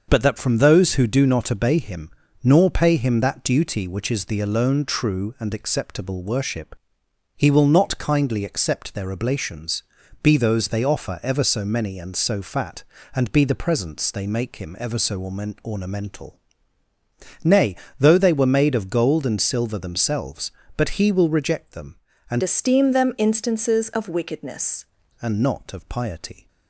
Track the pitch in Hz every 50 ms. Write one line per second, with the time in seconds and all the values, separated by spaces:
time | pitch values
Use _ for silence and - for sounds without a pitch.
0 | _ - 151 123 110 143 - - - 131 117 110 131 147 156 175 185 - - 135
1 | 127 110 101 135 139 131 127 123 - - 117 98 117 120 151 170 - - 95 82
2 | 78 78 - _ _ _ _ _ - 127 139 160 190 180 - - 170 170 170 143
3 | 113 131 120 113 117 135 - - _ - 123 139 165 - - 110 95 90 87 104
4 | - - 120 104 - - 113 101 104 101 104 113 123 131 139 143 147 - - -
5 | - 110 95 95 98 107 123 _ 113 107 104 107 - - - 139 123 - - -
6 | 92 95 95 92 90 98 117 135 135 - - 82 78 _ - _ _ _ _ _
7 | _ _ _ _ _ _ _ - 143 147 139 147 147 143 151 180 196 - - -
8 | - - 147 147 143 127 113 104 98 95 - - - - 139 - - - - 104
9 | 95 92 98 90 110 123 139 139 - - 85 78 80 82 - - _ _ _ _
10 | _ _ - - - 151 151 135 120 110 113 117 107 - - 110 123 139 151 -
11 | - - 90 85 - 127 131 143 131 - - 110 101 101 110 120 110 98 95 92
12 | 85 92 92 - - - 113 101 95 - - 139 - 82 - - - _ _ -
13 | - - - 127 127 - - 151 143 127 131 - - - 170 120 92 80 73 -
14 | - - - 101 98 101 107 117 127 - - - 98 78 90 - 120 117 113 117
15 | - - 107 92 92 95 95 98 104 104 107 _ _ 113 107 98 92 92 101 101
16 | 101 101 - - 69 - _ _ _ _ _ _ _ _ _ _ _ _ _ _
17 | _ _ _ _ - - - - - 160 196 202 143 104 85 - - - _ -
18 | 131 147 170 185 196 180 160 135 135 127 131 139 147 151 127 113 95 95 - 120
19 | 117 131 151 160 139 127 107 101 - - - 120 120 110 107 98 87 90 87 -
20 | - - 147 135 82 67 71 - - - _ _ _ - - - 151 - - -
21 | 202 208 196 185 175 160 151 160 143 - 160 - _ _ - - 76 69 - _
22 | _ _ _ _ _ - 120 120 185 175 - - - 254 254 269 277 269 254 262
23 | 262 262 247 - 214 214 220 220 - 240 226 220 - - 226 220 220 - - 226
24 | 214 - 160 175 165 - 151 - - 127 - - - - - - - _ _ _
25 | _ _ _ _ - 117 107 101 123 139 101 - - - - 90 _ _ - 127
26 | 120 107 85 80 - - - - _ _ _ _ _